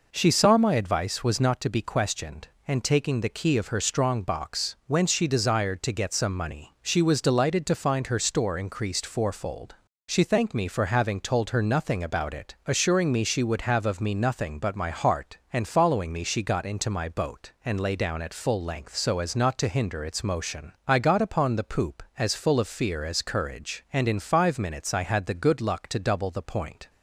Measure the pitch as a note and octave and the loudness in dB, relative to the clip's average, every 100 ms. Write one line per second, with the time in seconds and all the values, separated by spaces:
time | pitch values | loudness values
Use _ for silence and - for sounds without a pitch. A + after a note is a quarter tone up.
0 | _ - F3 - G3+ A3+ A3+ C3 F#2+ F2 | _ 2 4 6 6 6 6 2 2 0
1 | F#2 - B2 G#2+ B2+ B2 B2 A2+ - C3+ | 0 -2 0 2 2 2 0 -2 0 0
2 | G#2 - D#2+ D2+ - _ - C3 - D3 | 0 -2 -8 -12 -18 _ -2 -2 2 2
3 | C#3+ B2+ G#2 - E3 B2+ - G#2+ - - | 2 -2 -2 0 2 2 0 -2 0 0
4 | B2+ A#2+ F#2 D#2+ - - - - - D3+ | 0 0 -2 -4 -4 -6 -6 -8 -2 2
5 | F3+ - D#3+ B2+ A2+ A2+ G2 F#2 - G#2 | 2 2 2 2 2 2 0 -2 -4 -2
6 | G2 - G#2+ F#2 E2 D2 D2+ _ - F3 | -2 0 -2 -2 -4 -8 -16 _ 0 2
7 | E3 C#3+ C#3+ B2 C3+ F3 D#3 E3 D3 C3+ | 4 4 4 4 4 2 0 0 2 0
8 | B2+ A#2 - D#3+ G#2+ E2+ F#2+ - G2+ F2 | 0 0 0 0 0 -2 -6 -4 -4 -4
9 | - - G#2+ - F2 C2 - - _ _ | -4 -2 -2 -2 -8 -8 -14 -20 _ _
10 | - - E3 A3 A3+ B2 F#2 - F#2+ A#2+ | -2 0 4 2 2 -2 -2 0 2 2
11 | A2+ G2 - B2 G#2+ B2+ G#2+ C#3 - G#2 | 2 -2 0 0 2 0 2 0 0 -4
12 | E2+ F2 D2+ D2+ - - - C3+ - F#3 | -2 -2 -4 -6 -14 -12 -4 0 2 2
13 | E3+ A#2+ A2 - A#2 A2 - A#2 G#2 F#2 | 2 2 0 0 0 0 0 0 0 -2
14 | G#2+ G2+ B2 - E2+ D2+ G#2 G2 E2+ E2 | -2 0 0 -2 -6 -4 -4 -2 -6 0
15 | C3+ D2+ - - _ B2 G#2 E3 E3+ B2 | 2 2 -4 -20 _ -4 0 4 4 2
16 | E2+ E2 E2+ A#2+ G#2 F#2+ G2 G#2 A2+ F#2+ | 0 -4 -2 -2 0 -2 -2 -4 -2 -2
17 | E2 F2+ D2+ - - _ C3+ G2 G2 G2 | -4 -4 -4 -6 -20 _ -4 -2 0 0
18 | F#2 D#2+ E2 - - G#2+ E2+ D#2 - - | -2 -2 -6 -4 -2 -2 -2 -8 -8 -4
19 | - F2+ F2 A#2 B2+ - B2 C3+ G2+ D#2+ | 0 0 -2 0 0 0 -2 0 -2 -4
20 | D#2 - G#2 E2+ - D#2 D#2+ _ - C3+ | -6 -4 -2 -2 -4 -10 -14 _ 0 2
21 | D3 G3 G#3+ - C3+ G#2+ - - E2 - | 4 2 2 0 2 0 -2 -2 -4 -6
22 | - - G#2 - E3 C3+ A2 - A2+ D#2+ | -18 -4 -2 0 2 2 0 -2 -4 -2
23 | D2+ - - A2 D2 - - - _ C#3 | -4 -4 -2 -4 -4 -8 -12 -12 _ 0
24 | A#2 G#2+ - E3 F3+ C#3 F#2 D2 - F#2+ | 2 0 2 4 4 0 -4 -4 -4 -4
25 | F2+ G#2+ F#2+ F2+ C#3+ D3+ A2 F2 - A2+ | 0 0 0 0 2 2 0 -4 -4 -4
26 | F#2+ G2 F#2+ F#2+ - A2 E2 - - _ | 0 0 -2 -6 -6 -6 -6 -12 -20 _